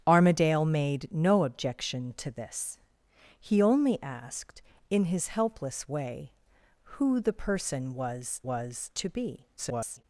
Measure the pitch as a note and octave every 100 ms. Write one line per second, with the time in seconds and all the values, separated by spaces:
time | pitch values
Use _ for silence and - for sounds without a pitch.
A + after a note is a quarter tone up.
0 | - E3+ F3 E3+ D#3+ D#3 D#3 D3+ C#3+ C#3
1 | - D#3 F3 G3+ C#3 - C3 B2 - B2+
2 | B2 A#2 C#3+ A#2+ G#2+ - - - _ _
3 | _ _ - _ - G#3 G#3 C4+ C#4+ G#3+
4 | C3+ A#2+ B2 - - - - _ _ G3+
5 | F3+ F3+ - A3 A3+ A3 C3+ - - D3
6 | C3 B2 C#3+ _ _ _ _ _ - -
7 | C#4 B3+ A3 - - G3+ - C3+ C3 B2+
8 | B2+ B2 A#2+ - C3 B2 A#2+ A#2 - -
9 | F#3 - A#3 - _ - - A#2+ A2 -